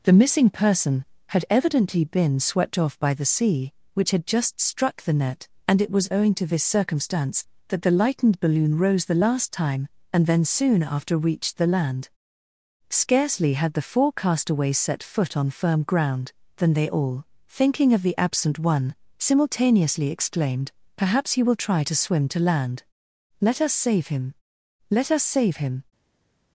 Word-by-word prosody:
The 185 - +6
missing 245 +4 +7
person 175 -10 +1 0.2
had 185 -4 -1
evidently 220 - +1
been 155 -4 0
swept 180 +6 +1
off 155 -4 -2
by 145 -1 0
the 140 0 -3
sea, 140 - +1 0.2
which 195 -1 0
had 185 -5 -1
just 230 +4 0
struck 265 0 0
the 165 - -1
net, 135 -3 -3 0.2
and 195 +1 +4
it 205 0 -1
was 195 -1 0
owing 205 +1 +2
to 185 -2 -3
this 165 -2 0
circumstance 170 -7 0 0.2
that 185 -3 -5
the 180 - +3
lightened 215 +1 +2
balloon 155 -2 +1
rose 190 -2 +2
the 170 -1 0
last 235 +6 +1
time, 140 -5 -4 0.2
and 170 -2 +3
then 165 0 +2
soon 235 - +3
after 145 +3 -3
reached 160 0 -2
the 170 - +1
land. 145 -8 -2 0.8
Scarcely 255 - +2
had 160 +2 -2
the 155 - -2
four 270 - 0
castaways 155 - 0
set - - -1
foot 205 -8 -4
on 140 -2 -1
firm 160 0 -1
ground, 140 -6 -2 0.3
than 170 -4 +2
they 155 0 0
all, 135 -1 -4 0.2
thinking 270 0 +2
of 210 -5 +2
the 180 -1 -1
absent 160 -3 0
one, 150 -4 -1 0.2
simultaneously 230 - +2
exclaimed, 135 -5 -2 0.2
"Perhaps 215 +9 +1
he 250 -1 +1
will 240 -2 +2
try 185 -8 -1
to 160 - -2
swim 145 -3 +2
to 170 +6 -4
land! 135 -8 -1 0.6
Let 240 +8 +1
us 300 -3 +2
save 200 - +1
him! 135 -3 -6 0.5
let 250 +8 0
us 305 -3 +3
save 225 - +1
him!" 135 -2 -6
170 Hz, 170 wpm, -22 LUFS, 145-210 Hz, 0.8 s, missing